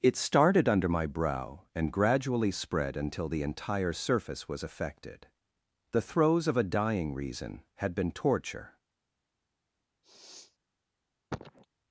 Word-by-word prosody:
It 125 Hz, -, +6 dB
started 160 Hz, +4 st, +5 dB
under 95 Hz, -3 st, +4 dB
my 85 Hz, -1 st, +1 dB
brow 70 Hz, -4 st, -4 dB
and 80 Hz, -2 st, -2 dB
gradually 120 Hz, +1 st, +2 dB
spread 75 Hz, -7 st, -3 dB
until 75 Hz, +3 st, -4 dB
the 80 Hz, -2 st, -2 dB
entire 90 Hz, +4 st, -3 dB
surface -, -, -2 dB
was -, -, -6 dB
affected. -, -, -9 dB, 0.6 s
The 115 Hz, -, +3 dB
throes 165 Hz, +5 st, +3 dB
of 150 Hz, -5 st, +2 dB
a 120 Hz, -, +5 dB
dying 100 Hz, -5 st, -1 dB
Reason 65 Hz, -2 st, -8 dB
had 100 Hz, -2 st, -3 dB
been 90 Hz, -2 st, -1 dB
torture. -, -, -2 dB
90 Hz, 115 wpm, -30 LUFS, 80-120 Hz, 0.6 s, It